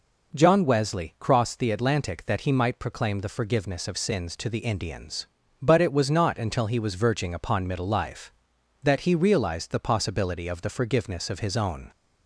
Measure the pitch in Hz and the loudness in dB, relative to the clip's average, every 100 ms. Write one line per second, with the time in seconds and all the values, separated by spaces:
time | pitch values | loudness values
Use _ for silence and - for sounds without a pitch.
0 | _ _ _ 135 170 202 151 113 107 95 | _ _ _ 6 6 8 4 2 0 -4
1 | 80 _ - 127 113 - 123 101 123 147 | -8 _ 4 4 4 -2 -2 0 0 0
2 | 131 85 - 104 - 135 120 - 123 - | -2 -8 -4 -2 2 2 2 -2 -8 -2
3 | 113 101 101 - 107 113 98 85 - 92 | -2 -2 -4 -6 -2 -2 -2 -8 -8 -6
4 | - 98 85 - 113 110 120 98 87 65 | -4 -4 -4 -6 -6 -4 -2 -4 -4 -8
5 | 73 - - _ _ _ 135 165 175 143 | -10 -10 -10 _ _ _ 4 6 6 2
6 | 135 160 165 - 110 131 107 120 107 90 | 2 2 2 0 -2 -2 0 0 -2 0
7 | 117 107 90 85 - 104 92 90 90 104 | 0 0 -4 -6 -2 0 0 -4 -2 -2
8 | 82 - - _ _ _ _ _ 147 139 | -2 -8 -20 _ _ _ _ _ 0 2
9 | 180 170 196 185 98 82 - 120 - 110 | 2 2 4 2 0 -4 -4 -4 0 0
10 | - 104 92 90 87 87 104 - 120 127 | 0 -2 -2 -2 -4 -4 -6 -4 0 0
11 | - 90 - 101 104 117 101 71 - _ | -2 -8 -6 -4 -2 -2 -2 -4 -14 _
12 | _ _ | _ _